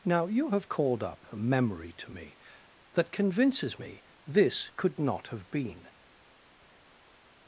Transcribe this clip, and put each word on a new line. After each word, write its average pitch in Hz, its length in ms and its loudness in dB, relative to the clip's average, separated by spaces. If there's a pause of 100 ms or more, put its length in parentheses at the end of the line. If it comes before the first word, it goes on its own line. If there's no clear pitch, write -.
Now, 170 220 4
you 240 240 0
have 202 180 0
called 127 360 0
up 85 280 -8
a - 40 -12
memory 107 580 0
to - 180 -16
me - 280 -16 (560)
that - 180 0
convinces 202 720 0
me - 240 -14 (240)
this 151 480 2
could 165 240 0
not 120 280 0
have 107 220 -10
been. 101 380 -6 (1600)